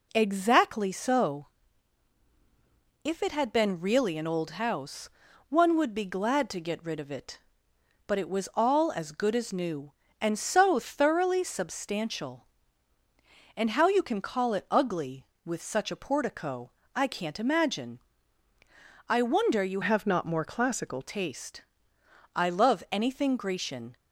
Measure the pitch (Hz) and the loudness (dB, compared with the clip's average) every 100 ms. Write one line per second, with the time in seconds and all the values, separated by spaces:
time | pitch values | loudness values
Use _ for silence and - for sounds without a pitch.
0 | _ 220 214 196 196 277 359 226 196 185 | _ 0 0 0 6 6 6 -2 -4 -4
1 | - 254 180 143 143 _ _ _ _ _ | 0 2 2 -2 -12 _ _ _ _ _
2 | _ _ _ _ _ _ _ _ _ _ | _ _ _ _ _ _ _ _ _ _
3 | 285 330 392 294 254 233 214 175 185 247 | -6 -2 -2 0 0 2 2 0 2 2
4 | 226 156 160 165 156 165 233 175 139 - | 2 -2 -2 -2 -2 -4 -2 -2 -6 -14
5 | - _ _ - _ 302 339 320 294 208 | -18 _ _ -20 _ 4 4 4 0 -2
6 | 190 185 214 285 240 185 165 160 165 156 | -4 -2 0 0 0 -6 -6 -6 -6 -8
7 | 143 131 - - _ _ _ _ _ _ | -8 -10 -12 -20 _ _ _ _ _ _
8 | - 202 170 190 185 - 233 294 330 - | -2 -2 0 -4 -2 0 4 4 2 -2
9 | 151 151 208 233 226 185 175 151 147 _ | -8 -2 0 0 -2 -4 -4 -4 -10 _
10 | _ _ 214 214 - 370 392 269 - - | _ _ -2 -2 2 6 6 4 -2 2
11 | 294 330 370 370 359 - 165 - - 208 | 2 4 2 0 -2 -6 -6 -8 -6 -4
12 | 220 - 139 123 _ _ _ _ _ _ | -4 -6 -10 -12 _ _ _ _ _ _
13 | _ _ _ - _ - 226 226 349 403 | _ _ _ -20 _ -4 -2 4 4 4
14 | - 208 - 254 247 196 - 233 262 180 | 2 -4 -4 -2 0 0 2 2 2 -2
15 | 131 135 _ _ 165 170 - 214 - 175 | -6 -10 _ _ -8 -8 -2 -4 -2 -10
16 | - 285 233 - 156 127 123 _ _ 185 | -2 -2 -2 -4 -8 -8 -10 _ _ -4
17 | 185 - 160 147 233 320 311 - 120 117 | -2 -2 -8 -4 0 2 0 -2 -10 -14
18 | _ _ _ _ _ _ _ - - - | _ _ _ _ _ _ _ -20 -20 -20
19 | - 233 240 330 440 220 190 190 180 220 | -2 0 2 2 4 2 0 -2 0 0
20 | 208 175 160 160 151 - 254 220 156 131 | 2 0 0 -2 -2 -2 -2 -2 -6 -8
21 | - 208 175 - - - _ _ _ _ | -8 -6 -6 -6 -14 -16 _ _ _ _
22 | _ - _ - 175 175 254 185 - 202 | _ -20 _ -2 -2 4 4 4 -2 -2
23 | 233 254 277 254 196 185 - 127 117 - | -2 0 -2 0 -2 -4 -6 -8 -12 -16
24 | _ | _